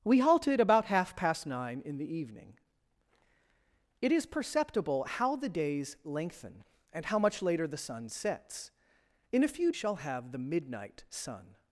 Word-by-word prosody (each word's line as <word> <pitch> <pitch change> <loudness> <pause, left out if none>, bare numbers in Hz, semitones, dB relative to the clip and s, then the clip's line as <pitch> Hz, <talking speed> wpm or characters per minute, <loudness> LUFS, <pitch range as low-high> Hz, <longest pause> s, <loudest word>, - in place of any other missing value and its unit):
We 245 +5 +7
halted 290 -1 +6
about 220 -1 +7
half 185 -3 +2
past 160 -2 0
nine 125 -1 -6
in 145 -1 -7
the 150 +3 -6
evening. 135 -11 -10 1.5
It 255 +4 +3
is 325 -3 +4
perceptible 295 - -1
how 255 +4 +1
the 280 -1 -4
days 145 -4 -2
lengthen, 155 +2 -8 0.3
and 165 0 -6
how 215 -1 +2
much 210 0 +2
later 170 -3 +1
the 150 0 -8
sun 115 -5 -8
sets; 110 - -6 0.6
in 255 +3 +6
a - - +5
few 335 +3 +1
shall 210 - -2
have 125 -6 -7
the 135 - -8
midnight 130 -7 -5
sun. - - -10
170 Hz, 160 wpm, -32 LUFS, -, 1.5 s, We